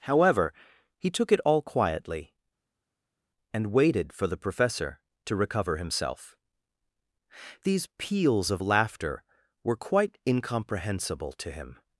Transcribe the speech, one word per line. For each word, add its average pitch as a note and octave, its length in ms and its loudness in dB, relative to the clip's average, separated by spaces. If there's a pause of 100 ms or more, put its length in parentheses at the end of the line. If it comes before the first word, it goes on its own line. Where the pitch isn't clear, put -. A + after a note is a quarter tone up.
However, C#3 500 4 (460)
he - 120 -2
took A3+ 220 0
it G3+ 140 6
all D3+ 160 4
quietly, E2 720 -2 (1200)
and G#2+ 200 -2
waited A#2 400 4
for - 140 -2
the E2 100 -2
professor F#2 640 -2 (260)
to G#2+ 100 -2
recover F#2+ 400 -2
himself. D#2 600 -6 (1300)
These F#3+ 240 0 (100)
peals B2+ 520 2
of F#2+ 120 -2
laughter G2+ 640 0 (400)
were A#2 120 0
quite G3 520 0
incomprehensible G2+ 1040 -4
to - 200 -12
him. C2+ 280 -14 (200)